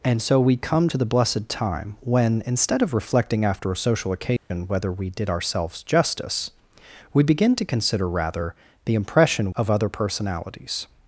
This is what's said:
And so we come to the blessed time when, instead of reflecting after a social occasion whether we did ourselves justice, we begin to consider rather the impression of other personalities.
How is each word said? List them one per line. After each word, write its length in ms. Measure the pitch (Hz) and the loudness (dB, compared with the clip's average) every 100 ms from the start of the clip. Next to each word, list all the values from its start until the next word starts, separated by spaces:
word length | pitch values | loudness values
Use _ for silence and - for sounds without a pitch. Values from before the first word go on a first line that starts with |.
And 180 | 131 117 | 2 0
so 180 | - 135 | 2 4
we 180 | 131 127 | 4 2
come 320 | - 160 170 | 2 2 2
to 120 | 131 | 0
the 80 | 113 | 0
blessed 420 | 123 117 107 104 | 2 2 -2 -6
time 480 | - 110 78 104 104 | -4 -4 -4 -8 -10
when, 440 | 120 123 113 113 123 | 0 2 2 0 -2
instead 360 | 123 - 254 | -2 0 0
of 120 | 214 | 0
reflecting 500 | 117 - 127 - 110 | 0 2 0 2 0
after 280 | 107 95 95 | 0 0 -2
a 40 | 92 | -2
social 360 | 123 113 95 | 0 0 -2
occasion 560 | 92 - 123 _ 90 90 | -4 -2 -4 _ -6 -2
whether 240 | 95 98 | -2 -2
we 180 | 92 92 | -4 -6
did 180 | - 95 | -4 -2
ourselves 540 | 87 - - 85 - | -2 -2 -4 -4 -8
justice, 720 | - 151 - - - - - _ _ - - - - | 0 2 2 -4 -8 -8 -8 _ _ -20 -20 -20 0
we 120 | 139 | 2
begin 320 | 147 151 226 247 | 4 4 4 2
to 80 | |
consider 440 | 214 117 - 104 92 | 0 -2 0 0 0
rather 460 | 87 82 85 85 - _ _ | 0 -2 -2 -6 -8 _ _
the 100 | - | -2
impression 580 | 110 98 - 160 - 98 | 0 2 4 4 2 -2
of 160 | - 107 | -2 0
other 180 | 104 104 | 2 0
personalities. 1000 | - 101 - 101 85 - - - - - _ | -2 -4 -2 -4 -4 -8 -14 -10 -10 -12 _